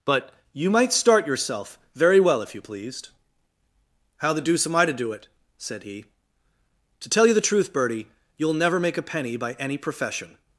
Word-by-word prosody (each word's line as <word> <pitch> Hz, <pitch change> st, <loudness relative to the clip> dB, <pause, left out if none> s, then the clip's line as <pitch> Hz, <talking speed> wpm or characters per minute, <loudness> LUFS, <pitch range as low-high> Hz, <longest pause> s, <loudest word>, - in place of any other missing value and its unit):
But -, -, 0 dB, 0.2 s
you 160 Hz, +7 st, -2 dB
might 240 Hz, +3 st, +3 dB
start 235 Hz, -3 st, +5 dB
yourself 120 Hz, -6 st, -5 dB, 0.2 s
very 170 Hz, +7 st, +6 dB
well, 185 Hz, -2 st, +3 dB
if -, -, -12 dB
you 105 Hz, -, -13 dB
pleased.' 105 Hz, +5 st, -12 dB, 1.1 s
'How 155 Hz, +2 st, -1 dB
the 155 Hz, -, -4 dB
deuce 165 Hz, +1 st, +1 dB
am 165 Hz, +1 st, -4 dB
I 175 Hz, +1 st, +6 dB
to 155 Hz, -, -2 dB
do 120 Hz, -3 st, -5 dB
it?' 105 Hz, -, -15 dB, 0.3 s
said -, -, -10 dB
he. 100 Hz, +1 st, -14 dB, 0.9 s
'To -, -, -13 dB
tell 225 Hz, +2 st, +6 dB
you 230 Hz, -, +5 dB
the 215 Hz, -, +3 dB
truth, 200 Hz, -3 st, +1 dB
Bertie, 115 Hz, -5 st, -3 dB, 0.3 s
you'll 160 Hz, 0 st, -1 dB
never 170 Hz, +3 st, +1 dB
make 175 Hz, -1 st, -2 dB
a -, -, -2 dB
penny 135 Hz, -9 st, -6 dB
by 120 Hz, 0 st, -6 dB
any 135 Hz, +1 st, -5 dB
profession.' -, -, -7 dB
155 Hz, 195 wpm, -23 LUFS, 125-185 Hz, 1.1 s, very